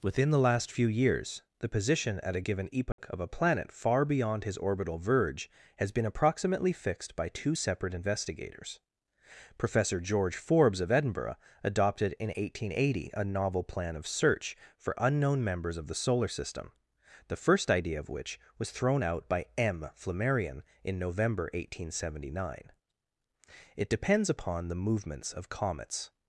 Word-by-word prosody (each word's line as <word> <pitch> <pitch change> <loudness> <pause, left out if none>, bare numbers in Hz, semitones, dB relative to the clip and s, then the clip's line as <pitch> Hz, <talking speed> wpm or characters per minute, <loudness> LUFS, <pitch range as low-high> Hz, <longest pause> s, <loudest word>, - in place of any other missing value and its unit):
Within 130 +9 +3
the 145 - +6
last 120 -2 +4
few 120 -1 +3
years 120 +4 +2 0.2
the - - -3
position 115 -2 +1
at 95 - -3
a 90 - -1
given 95 0 -3
epoch 130 -2 -4
of - - -7
a - - -4
planet - - +2
far 125 +5 +3
beyond 110 -8 0
his 100 -3 -4
orbital 95 -4 -2
verge 120 +11 +1 0.3
has 100 0 0
been 115 +1 0
approximately 180 - +3
fixed 175 - -5
by - - -1
two 145 - -1
separate 95 - -1
investigators. 100 +3 -5 0.8
Professor 95 -3 +2
George 95 -1 +1
Forbes 155 - +5
of 90 - -2
Edinburgh 125 -11 +2 0.3
adopted 100 0 +2
in 110 -2 -3
eighteen 105 0 -4
eighty 135 +1 +1
a 105 - -1
novel 95 -2 0
plan 85 -2 -5
of 75 - -10
search - - +2 0.2
for - - -4
unknown 140 +1 +3
members 85 -3 -2
of 80 -3 -8
the - - -7
solar 120 -3 +2
system, - - -7 0.6
the - - -4
first - - +4
idea 85 -3 +2
of 75 - -8
which - - -7 0.2
was - - -4
thrown 130 +2 +2
out 85 -7 -2
by 90 -1 0
M. 90 - 0
Flammarion 105 - -1 0.2
in 95 -1 -4
November, 105 +5 0
eighteen 85 -1 -7
seventy 75 -6 -5
nine. - - -8 1.0
It - - -2
depends 205 0 +3
upon 85 - -2
the 85 +1 -4
movements 100 - -2
of - - -11
comets. - - -4
100 Hz, 160 wpm, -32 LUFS, 90-125 Hz, 1.0 s, the